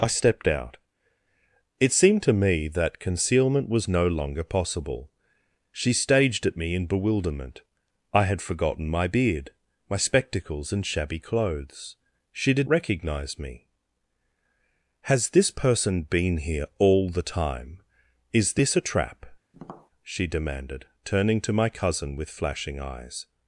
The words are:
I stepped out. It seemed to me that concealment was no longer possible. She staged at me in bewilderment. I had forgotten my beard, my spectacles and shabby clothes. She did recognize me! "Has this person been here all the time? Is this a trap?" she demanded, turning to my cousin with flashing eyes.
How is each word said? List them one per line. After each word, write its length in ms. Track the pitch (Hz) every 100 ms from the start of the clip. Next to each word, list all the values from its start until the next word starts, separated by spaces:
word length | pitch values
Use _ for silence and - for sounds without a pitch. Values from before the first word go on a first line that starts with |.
I 40 | 113
stepped 400 | - 120 - 90
out. 300 | 73 62 - _ _ _ _ _ _ _ _ _ _
It 140 | 131
seemed 300 | - 190 208
to 100 | -
me 340 | 104 98 82 78
that 300 | 82 80 -
concealment 680 | - 90 - 127 131 139 117
was 180 | 117 101
no 200 | 90 87
longer 360 | 80 71 71
possible. 680 | 80 95 87 87 71 62 67 _ _ _ _ _ _
She 220 | - 123
staged 540 | 120 - 135 139 104 -
at 100 | -
me 160 | 82
in 140 | 90 87
bewilderment. 760 | 98 101 107 87 71 64 - _ _ _ _ _
I 120 | 101
had 180 | 98 95
forgotten 480 | - 85 78 - 78
my 160 | 82
beard, 460 | 90 117 123 78 67 _ _ _ _
my 80 | 98
spectacles 760 | - 131 - 95 - 73 73
and 100 | 101
shabby 360 | 98 - 76 80
clothes. 800 | - 113 107 73 69 - - - _ _ _
She 200 | - 135
did 160 | 135 135
recognize 720 | 165 - 90 82 73 71 -
me! 280 | 69 62 _ _ _ _ _ _ _ _ _ _ _ _ _ _
"Has 280 | - 135 -
this 200 | 175 196
person 540 | - 135 120 104 92
been 340 | 78 87 90 85
here 280 | 73 76 71 _
all 320 | 98 95 95
the 180 | 87 -
time? 540 | - 76 62 64 87 _ _ _ _ _
Is 220 | 117 98
this 220 | - 139 -
a 100 | -
trap?" 400 | 98 62 - - - _ - - - _ _
she 240 | - - 85
demanded, 580 | 80 78 67 67 65 - _
turning 360 | - 98 104 110
to 180 | - 107
my 100 | 113
cousin 460 | - 92 85 73
with 160 | 69 78
flashing 480 | - 76 71 - 69
eyes. 480 | 69 64 60 - - _